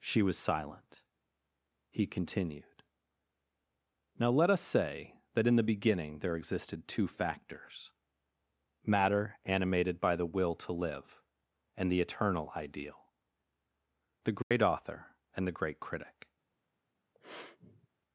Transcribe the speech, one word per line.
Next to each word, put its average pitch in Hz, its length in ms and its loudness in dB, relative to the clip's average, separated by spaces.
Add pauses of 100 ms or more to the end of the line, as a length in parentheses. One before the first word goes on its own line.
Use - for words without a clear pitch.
She - 200 2
was 92 140 2
silent. - 640 -4 (880)
He 101 160 0
continued: 85 760 -6 (1400)
"Now 120 140 2
let 151 180 4
us 196 120 2
say 73 580 -2 (160)
that 110 100 2
in 120 120 6
the 110 140 2
beginning 92 500 0
there 85 160 -2
existed 82 520 -6
two 101 180 0
factors, - 840 -8 (920)
matter 101 600 2
animated 92 560 2
by 87 160 2
the 87 80 -2
will 85 320 0
to - 160 -8
live, 85 500 -6 (540)
and 92 160 0
the 90 80 4
eternal 87 560 0
ideal; 71 560 -10 (1120)
the 107 80 0
great 113 300 0
author 80 540 0 (200)
and 92 100 0
the 85 120 -2
great 78 220 -4
critic. - 500 -10 (1800)